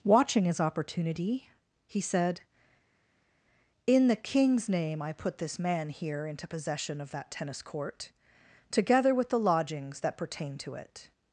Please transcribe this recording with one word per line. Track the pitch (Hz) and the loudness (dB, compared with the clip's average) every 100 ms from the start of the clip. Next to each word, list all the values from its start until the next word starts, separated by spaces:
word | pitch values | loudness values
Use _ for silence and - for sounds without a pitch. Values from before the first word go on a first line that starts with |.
Watching | 208 220 277 233 | 6 6 6 2
his | 180 165 | 2 2
opportunity, | 160 160 151 - 165 165 180 262 _ _ _ _ | 0 -2 -6 -4 -4 -2 -2 -4 _ _ _ _
he | _ 202 | _ -6
said: | - 185 175 175 _ _ _ _ _ _ _ _ _ _ _ _ _ _ - | -2 0 0 -2 _ _ _ _ _ _ _ _ _ _ _ _ _ _ 4
"In | 262 254 | 6 6
the | |
King's | 208 - 277 269 254 202 | 2 0 2 4 2 0
name | 180 160 156 | -2 -2 -4
I | 151 | -6
put | 156 185 - | -4 -6 -4
this | 160 - | -8 -2
man | 175 175 151 | -2 -2 -4
here | 139 160 147 156 | -6 -4 -4 -6
into | 147 175 | -8 -10
possession | 160 156 147 - 147 | -8 -6 -6 -6 -8
of | 143 | -8
that | 143 - | -10 -10
tennis | - 143 131 | -10 -8 -10
court, | - 151 143 _ - _ _ _ _ _ _ | -10 -8 -8 _ -18 _ _ _ _ _ _
together | - 196 254 262 | 0 4 4 6
with | 254 247 | 2 0
the | 233 | 0
lodgings | 208 165 147 151 139 135 | 2 2 0 -6 -10 -6
that | 156 - | -6 -4
pertain | 156 - 147 139 | -10 -8 -8 -8
to | - | -10
it." | 131 - - - _ _ | -12 -14 -20 -20 _ _